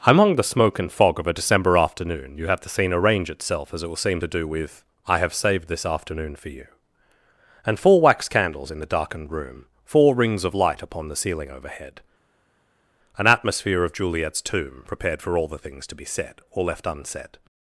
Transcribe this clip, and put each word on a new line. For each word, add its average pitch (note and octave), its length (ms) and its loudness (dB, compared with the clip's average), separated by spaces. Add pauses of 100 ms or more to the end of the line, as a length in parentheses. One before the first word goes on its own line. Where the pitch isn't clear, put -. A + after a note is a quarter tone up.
Among F3+ 320 6
the A2+ 80 2
smoke A2+ 360 2
and F#2 120 -4
fog F#2 280 4
of E2 80 -4
a E2+ 60 0
December F#2 440 2
afternoon D#2 580 -2
You D#2+ 120 -8
have F#2 140 -2
the - 80 -16
scene F#2+ 220 -2
arrange F#2 380 0
itself D#2 420 -8
as E2 120 -8
it E2+ 40 -8
will E2 80 -10
seem F#2 240 -2
to E2 100 -4
do E2 180 -4
With D#2 380 -8 (240)
"I F2 100 2
have E2+ 160 -2
saved G2 340 -2
this E2+ 160 -8
afternoon D#2+ 520 -6
for - 140 -16
you"; D#2 160 -18 (1000)
And A2 140 -2
four F#3 200 8
wax D3+ 280 4
candles D#2 420 0
in D#2 100 -10
the D#2 60 -8
darkened D#2 460 -4
room, C2 340 -10 (200)
Four D3 300 6
rings A2 300 2
of F2+ 100 -2
light F#2 300 0
upon D#2 240 -12
the D2 80 -10
ceiling D#2 340 -4
overhead, C2+ 520 -16 (1160)
An G2+ 100 0
atmosphere G#2 560 2
of E2+ 100 -2
Juliet's E2 480 -4
tomb C2+ 460 -8
Prepared - 340 -6
for F2 160 -4
all D#2+ 120 -2
the D2 100 -12
things C2+ 300 -16
to - 80 -16
be C2+ 80 -18
said, - 380 -10 (100)
or F#2 120 -4
left E2+ 220 -6
unsaid. - 520 -10 (240)